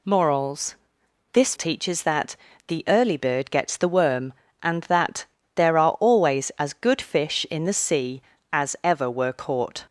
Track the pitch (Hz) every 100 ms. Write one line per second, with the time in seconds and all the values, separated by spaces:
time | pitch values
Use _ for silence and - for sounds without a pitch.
0 | - 196 160 139 139 143 - - _ _
1 | _ _ _ 233 262 - 165 151 - 170
2 | - 151 - - _ _ - 165 - 202
3 | 247 151 131 127 139 143 - - 180 180
4 | 160 127 131 - _ _ 170 165 - 175
5 | 160 - - _ _ - 165 160 160 -
6 | 226 233 160 135 - - 143 - 240 262
7 | - 156 156 - - 156 165 202 - 151
8 | 127 131 _ _ _ 151 143 - 175 165
9 | 127 123 127 - - 127 120 - -